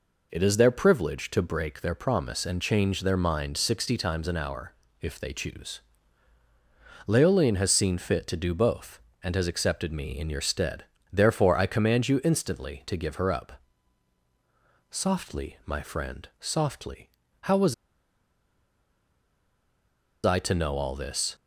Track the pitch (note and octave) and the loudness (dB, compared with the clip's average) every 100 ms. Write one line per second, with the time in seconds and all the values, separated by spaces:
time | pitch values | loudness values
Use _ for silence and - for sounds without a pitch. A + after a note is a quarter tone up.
0 | _ _ _ E2+ G2+ G#2 B2 A#2+ G3 D3+ | _ _ _ 0 2 6 6 6 4 4
1 | D2+ C#2+ - - F2 D#2+ D#2 - F2 F2 | 0 -4 -2 -2 0 -4 -4 -4 -6 -2
2 | - A2 C2+ - F2+ F2+ - G#2+ G2 F#2 | -2 -2 -2 -6 -4 -4 0 2 2 2
3 | F#2 F#2 F2 D#2 C#2+ C#2+ - A2+ - A#2 | 0 2 2 0 -4 -4 -2 -2 -2 -2
4 | F2+ E2 D#2+ E2+ D2 B1+ - _ _ _ | -2 -2 -2 -4 -4 -8 -12 _ _ _
5 | E2 - C2+ C#2 - - - - _ _ | -10 -8 -10 -8 -8 -10 -14 -16 _ _
6 | _ _ _ _ _ _ _ _ - - | _ _ _ _ _ _ _ _ -20 -12
7 | - A2+ E3 G3 C#3 F#2+ G2 - G2 F2 | 2 6 6 6 4 2 2 2 2 0
8 | - F#2 - E2+ F2 E2 A#2 - - - | 0 -2 -2 -4 -2 2 2 0 -12 -20
9 | _ _ F#2 F#2 F2 - G2 E2 E2 D2+ | _ _ -4 0 -2 0 -2 -2 -4 -6
10 | C#2+ - D#2 C#2+ - - E2+ - - _ | -6 -6 -6 -4 -4 -2 -2 -4 -18 _
11 | _ F#2 G#2+ - F#2 F2 F#2+ A2+ G#2+ A#2+ | _ 4 4 6 4 4 2 2 2 2
12 | A#2+ C3+ E3 D#3+ - C#2 C2+ C#2+ - F2+ | 2 2 2 0 -2 -6 -8 -12 -8 -4
13 | D#2+ - F#2 C2+ - - _ _ _ _ | -4 -2 -2 -2 -6 -20 _ _ _ _
14 | _ _ _ _ _ _ _ _ _ - | _ _ _ _ _ _ _ _ _ -4
15 | F#3+ F#3 - C#2+ C#2 - - D2 - - | -2 -2 -4 -8 -8 -12 -8 -8 -4 -6
16 | C2 C2 - _ - E3+ D3+ - - C2+ | -6 -10 -16 _ -4 -2 -2 -4 -14 -14
17 | - _ _ _ - G3 F#3+ A#2 _ _ | -20 _ _ _ 0 4 4 0 _ _
18 | _ _ _ _ _ _ _ _ _ _ | _ _ _ _ _ _ _ _ _ _
19 | _ _ _ _ _ _ _ _ _ _ | _ _ _ _ _ _ _ _ _ _
20 | _ _ G2+ F#2 - F2+ D2+ C#2+ C#2 C#2 | _ _ 0 0 0 -2 0 -2 -6 -6
21 | C#2 - - - | -8 -6 -6 -8